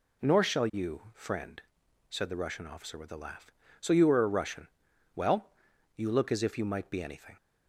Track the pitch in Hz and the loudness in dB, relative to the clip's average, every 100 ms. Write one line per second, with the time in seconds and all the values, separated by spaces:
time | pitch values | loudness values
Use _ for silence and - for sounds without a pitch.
0 | _ _ 135 185 185 147 117 104 87 73 | _ _ 4 4 4 0 -2 -2 -6 -8
1 | 107 - - 95 65 - _ _ _ _ | -16 -16 -8 -6 -8 -16 _ _ _ _
2 | _ - 92 90 82 - 82 76 - 78 | _ -8 -6 -4 -6 -8 -12 -14 -14 -14
3 | 78 78 73 76 - _ _ _ - 170 | -14 -12 -12 -14 -20 _ _ _ 2 6
4 | 160 131 107 98 80 - - _ _ _ | 8 6 4 2 -2 -10 -18 _ _ _
5 | _ - 92 196 - _ _ _ _ - | _ -2 0 0 -2 _ _ _ _ -6
6 | 110 120 127 110 107 - 101 101 - 95 | 0 0 2 0 0 -2 -4 -4 -6 -8
7 | 78 76 - 107 _ _ | -8 -12 -18 -20 _ _